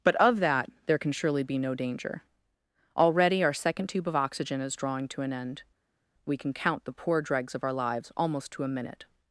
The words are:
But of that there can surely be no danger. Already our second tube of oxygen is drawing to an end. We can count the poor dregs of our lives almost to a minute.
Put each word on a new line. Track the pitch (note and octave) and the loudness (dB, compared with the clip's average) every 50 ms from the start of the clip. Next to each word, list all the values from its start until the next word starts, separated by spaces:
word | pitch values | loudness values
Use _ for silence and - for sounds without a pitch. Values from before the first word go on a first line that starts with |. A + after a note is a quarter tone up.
| _ | _
But | F3+ E3 | 4 6
of | - G3+ A#3+ A#3+ G#3+ | 6 6 6 6 4
that | F3+ D#3 C#3 C3 - - _ _ _ | 2 2 2 2 0 -2 _ _ _
there | - D#3 | 0 0
can | D3 - D3 | 2 2 -2
surely | C#3 - - D#3 C#3+ C#3+ C3+ | -2 0 0 0 0 0 0
be | - C3+ | -2 -2
no | C3+ C3 C3 C3 | -2 -2 -2 -2
danger. | C3 B2+ B2 B2 B2 - - - E3+ _ _ _ _ _ _ _ _ _ _ _ _ _ _ _ | -2 -4 -4 -4 -6 -6 -8 -8 -8 _ _ _ _ _ _ _ _ _ _ _ _ _ _ _
Already | - E3 E3+ D#3+ F3 F3+ F3+ F#3+ F#3+ F3 | 6 6 6 8 6 6 6 4 4 2
our | D3 C#3+ | 2 2
second | - - E3+ E3 - F#3+ | 2 -2 -2 -2 -2 -6
tube | - - F#3+ E3+ | -2 -4 -2 -2
of | F3 D#3 | 0 0
oxygen | C#3+ C3+ C3+ - - C#3+ - C#3 C3+ | 0 0 0 -2 -6 -4 -4 -2 -4
is | C3+ C3+ - | -4 -6 -6
drawing | - - C3+ C3+ C3 C3+ C3 | -4 -4 -4 -2 -4 -6 -6
to | - - | -6 -6
an | C#3 C3+ C3+ | -4 -4 -4
end. | B2+ B2+ B2+ C3 - - _ _ _ _ _ _ _ _ _ _ _ _ | -6 -8 -8 -10 -12 -16 _ _ _ _ _ _ _ _ _ _ _ _
We | C#3+ C#3+ | -4 -4
can | C3 - C#3+ C3 | -2 -2 -6 -4
count | - - F3 D#3 C3+ _ | 0 0 0 0 0 _
the | - | -12
poor | B2+ - - F3 E3 D#3+ | -12 -6 -2 0 0 0
dregs | D3+ - D3 C3 B2+ B2+ - | 2 0 -2 -2 -2 -2 -6
of | C3 - | -4 -4
our | C3+ | -2
lives | C3 C3 B2 A#2+ A#2+ A#2+ - - - | -2 -2 -2 -2 -2 -4 -6 -8 -4
almost | - E3+ E3 D3+ C#3 - - | -2 -2 0 -2 -4 -6 -8
to | - - C#3 | -8 -6 -6
a | |
minute. | C3+ C3+ B2+ B2 - - _ - _ _ _ _ _ | -4 -4 -4 -6 -8 -10 _ -18 _ _ _ _ _